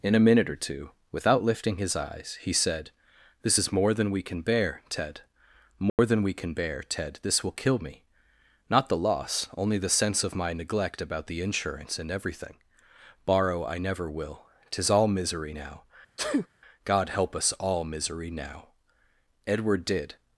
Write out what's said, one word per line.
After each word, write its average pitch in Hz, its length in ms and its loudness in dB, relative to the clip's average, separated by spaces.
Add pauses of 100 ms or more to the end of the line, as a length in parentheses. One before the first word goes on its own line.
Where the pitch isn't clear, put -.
In 104 120 4
a 110 40 8
minute 113 300 6
or 76 60 -6
two, 69 340 -8 (220)
without 120 320 2
lifting 110 340 0
his 92 180 -2
eyes, - 460 -8
he 92 120 -4
said 80 360 0 (540)
'This 110 160 4
is - 160 2
more 101 200 4
than 104 180 2
we 98 120 -2
can 87 180 -6
bear, 107 480 0
Ted 76 320 -6 (600)
more 104 240 4
than 110 180 4
we 98 100 0
can 85 200 -6
bear! 78 300 -4
Ted, - 400 -6
this - 180 0
will 92 120 -4
kill 131 260 2
me. 80 240 -10 (680)
Not 127 200 4
the 87 80 2
loss 82 600 0
only 104 200 2
the 92 120 0
sense 104 340 2
of 95 140 -2
my 85 160 0
neglect 85 480 -2
about 80 260 -4
the 82 140 -4
insurance 73 580 -4
and 82 140 -6
everything. - 440 -6 (680)
Borrow 92 400 4
I 80 120 -4
never 90 320 -2
will. 76 360 -8 (260)
'Tis - 180 -2
all 107 200 6
misery 82 440 -2
now. 71 340 -12 (1000)
God 98 260 2
help 95 240 0
us - 200 0
all 92 300 0
misery 82 460 -6
now! 71 380 -10 (800)
Edward 104 360 2
did 85 300 -2 (240)